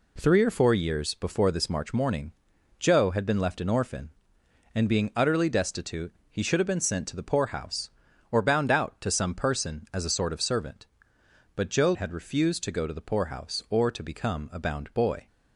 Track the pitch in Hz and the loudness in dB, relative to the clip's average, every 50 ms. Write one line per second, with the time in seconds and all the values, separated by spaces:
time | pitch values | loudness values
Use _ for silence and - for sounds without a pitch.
0 | _ _ _ - - 147 175 202 220 226 - - 127 120 117 98 82 82 78 76 | _ _ _ 0 4 6 6 6 6 4 4 4 4 6 6 4 2 0 0 0
1 | 76 - - _ - 90 - - 104 95 82 85 - - 87 76 76 - - 117 | -2 -4 -6 _ -6 -4 0 2 2 4 4 0 -2 -2 -2 -4 -4 -2 -2 0
2 | 135 139 101 73 71 80 - _ _ _ _ _ _ _ _ _ - 165 175 151 | 0 0 -2 -2 -6 -8 -14 _ _ _ _ _ _ _ _ _ 2 4 6 6
3 | 110 92 90 104 98 101 107 101 92 90 - - 90 90 110 127 123 - - 67 | 6 4 2 0 0 0 2 2 2 0 -2 -2 -2 0 0 0 0 -2 -6 -12
4 | 69 73 _ _ _ _ _ _ _ _ _ _ _ _ _ 110 113 101 110 107 | -12 -12 _ _ _ _ _ _ _ _ _ _ _ _ _ 0 2 4 4 2
5 | 107 104 _ 117 131 147 160 160 170 160 120 101 90 - - - 85 - - 82 | 2 0 _ 2 2 2 4 2 0 2 2 0 0 0 -4 -8 -10 -8 -8 -8
6 | 82 87 _ _ _ _ _ 107 107 - - 165 185 190 190 170 - - 104 92 | -8 -8 _ _ _ _ _ -4 0 0 2 2 2 0 0 -2 -2 -2 -2 -2
7 | 85 - - 90 - - - 143 135 - - 71 - - - - - - _ _ | -4 -6 -10 -10 -4 0 0 0 0 0 -4 -10 -8 -8 -10 -10 -10 -12 _ _
8 | _ _ _ _ _ _ - 117 98 143 139 156 147 123 131 151 120 - _ _ | _ _ _ _ _ _ 0 2 4 4 2 2 4 2 2 2 2 -2 _ _
9 | - 101 - - 101 90 - - - 131 131 - - 85 80 78 78 _ - 92 | -4 -2 0 0 0 -2 -2 0 0 0 0 -2 -4 -6 -8 -10 -12 _ -6 -4
10 | 85 82 - - 92 82 80 78 - - 123 117 85 69 - _ - _ _ _ | -2 -2 -2 -2 -2 -4 -2 -4 -4 -2 -2 -2 -4 -6 -12 _ -20 _ _ _
11 | _ _ _ _ _ _ _ _ _ _ _ - 98 90 - 135 143 175 185 - | _ _ _ _ _ _ _ _ _ _ _ -6 -4 0 2 2 2 2 2 -2
12 | 98 82 85 82 - - - 143 156 165 170 - - 104 85 87 80 78 78 80 | -4 -6 -6 -10 -10 -4 -2 0 0 0 0 -2 -6 -6 -4 -4 -4 -4 -4 -8
13 | - - 107 107 92 73 69 65 - - - - - _ 107 113 120 120 - - | -6 -2 -2 -2 -2 -2 -6 -12 -10 -8 -10 -10 -6 _ 0 2 2 2 -2 -6
14 | 80 73 76 - - 113 90 78 73 - - 87 80 82 73 73 73 - _ 113 | -10 -10 -8 -6 -4 -4 -4 -4 -6 -8 -10 -6 -4 -4 -4 -4 -8 -6 _ 0
15 | 117 104 76 - - _ _ _ _ _ _ | 0 0 0 -4 -10 _ _ _ _ _ _